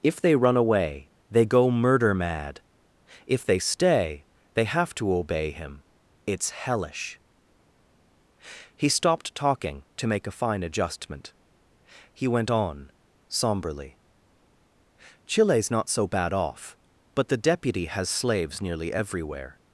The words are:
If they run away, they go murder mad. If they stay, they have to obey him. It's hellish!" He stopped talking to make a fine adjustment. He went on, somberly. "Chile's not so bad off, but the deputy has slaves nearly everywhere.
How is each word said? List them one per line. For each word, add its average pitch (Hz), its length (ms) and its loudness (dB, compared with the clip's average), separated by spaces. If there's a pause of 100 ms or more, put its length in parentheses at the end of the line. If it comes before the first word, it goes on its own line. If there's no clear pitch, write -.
If 156 180 2
they 165 160 6
run 123 220 4
away, 95 540 2 (180)
they 113 160 6
go 123 240 6
murder 120 440 4
mad. 80 480 -4 (680)
If - 180 -2
they 95 140 4
stay, 92 680 0 (280)
they 113 120 2
have 165 300 -2
to 98 180 0
obey 80 380 -2
him. 71 320 -14 (420)
It's 98 240 -4
hellish!" - 720 -6 (1600)
He 147 140 0
stopped - 460 0
talking 92 500 -2 (120)
to 117 100 -4
make 104 180 0
a 101 60 -6
fine 104 320 -2
adjustment. 80 680 -6 (800)
He 131 140 -4
went 117 240 0
on, 82 420 -2 (360)
somberly. 80 720 -4 (1300)
"Chile's 180 440 2
not 113 200 0
so 104 180 0
bad 90 260 -2
off, 82 440 -4 (380)
but 135 120 0
the 131 100 0
deputy 110 480 -2
has 92 240 -4
slaves 98 520 -2
nearly 85 320 -4
everywhere. 76 680 -6 (140)